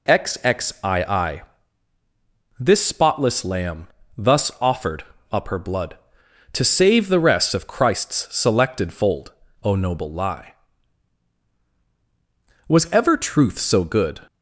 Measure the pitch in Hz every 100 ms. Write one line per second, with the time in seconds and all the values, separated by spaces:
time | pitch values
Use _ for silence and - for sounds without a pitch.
0 | - 139 - - 127 120 - - 98 92
1 | - 98 85 73 - _ _ _ _ _
2 | _ _ _ _ _ - 127 208 - -
3 | 156 147 131 - 92 92 90 80 82 _
4 | _ - 107 143 - - 127 123 - 78
5 | - _ _ 104 - 95 90 92 82 -
6 | _ _ _ _ _ - 131 - 190 233
7 | 196 180 160 90 - 95 - - 123 95
8 | - - - - 120 110 131 - 87 -
9 | 104 76 - _ _ _ 104 98 92 82
10 | 78 80 95 82 - _ _ _ _ _
11 | _ _ _ _ _ _ _ _ _ _
12 | _ _ _ _ _ _ - 160 - 202
13 | 339 320 - 151 123 - - 104 85 110
14 | 82 71 - _